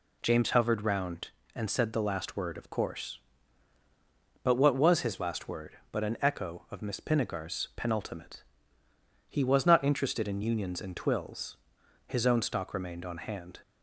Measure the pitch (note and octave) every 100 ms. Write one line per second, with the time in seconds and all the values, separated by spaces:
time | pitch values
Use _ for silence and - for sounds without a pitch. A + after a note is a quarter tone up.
0 | _ _ - A#2+ A#2 B2 A2+ A2 G#2+ G2+
1 | F2+ F2 - _ _ - A2 - A2+ A2
2 | G#2 G2 - - F2 E2+ - - G2 -
3 | - - _ _ _ _ _ _ _ _
4 | _ _ _ _ B2+ B2 C#3+ B2+ D#3 F3
5 | A#2+ - F2 - - E2 D#2 - _ G#2+
6 | G#2+ A#2 C#3+ - F2+ E2+ - F#2+ G#2 -
7 | - D#3 A2+ E2 D#2+ - - - A#2 A2
8 | - E2 - - _ _ _ _ _ _
9 | _ _ _ D3+ B2+ C3+ F3 E3+ C#3 C#3+
10 | C3 - G2+ G2 A2 A2+ F#2+ F2+ F#2+ F2+
11 | - A2+ - - - - _ _ _ _
12 | _ B2 A#2+ A#2+ - G#2 F#2 G2 F2+ F2
13 | F#2 E2+ - G2+ F2 - _ _